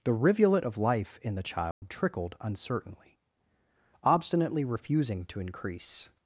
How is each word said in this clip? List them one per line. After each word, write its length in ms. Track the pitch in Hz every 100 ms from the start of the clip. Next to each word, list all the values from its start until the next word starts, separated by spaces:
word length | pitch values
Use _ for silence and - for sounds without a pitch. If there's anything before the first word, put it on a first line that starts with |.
The 100 | -
rivulet 500 | 113 147 208 208 190
of 160 | 123 107
life 400 | 110 117 98 -
in 140 | 113
the 80 | 95
child 440 | - - 85 - 98
trickled 480 | - 185 - 87 -
uncertainly, 760 | 113 101 - 120 - - - _ _ _ _ _ _ _ _ _
obstinately 640 | 131 170 - 170 160 156
refusing 600 | 131 117 - 151 127 95
to 140 | 87 101
increase. 720 | 90 - 98 87 - - - _